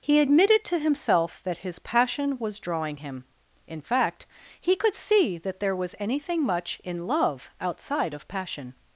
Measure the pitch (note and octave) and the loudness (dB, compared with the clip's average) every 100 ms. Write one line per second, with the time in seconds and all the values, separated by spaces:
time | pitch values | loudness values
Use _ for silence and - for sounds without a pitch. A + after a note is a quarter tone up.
0 | - D4 C#4 C#4+ G4+ A4 - E4+ D4+ C#4+ | 4 4 6 6 6 4 2 0 0 0
1 | - F3 E3+ - F#3 - F#3 E3+ - A#3 | 2 2 2 -4 -6 -6 -8 -10 0 0
2 | B3 - C#4+ C4 A3 G3+ - E3 D#3 D3 | 2 -2 -4 -2 -6 -6 -4 -4 -4 -6
3 | C#3+ C3 - _ _ _ _ D#3+ - B3+ | -8 -10 -12 _ _ _ _ -12 -2 0
4 | F3+ _ - - - - - F#4 A4 - | 0 _ -20 -20 -20 -6 0 2 2 -2
5 | - G#4+ C4 E3+ G3 F#3 G3+ F#3 F3+ - | 2 2 2 0 -6 -4 -2 -2 -4 -4
6 | G#3 C#4 - E4+ C4 F3 - - F3+ F3 | -4 -4 -2 0 0 0 -4 -10 -8 -6
7 | F3 D4+ G#3 C3 - _ F3+ - - D4 | -2 0 0 -2 -14 _ -6 -6 -6 -4
8 | F#3 D3 - G3 F#3 - B2+ - _ | -4 -6 -10 -8 -8 -10 -12 -14 _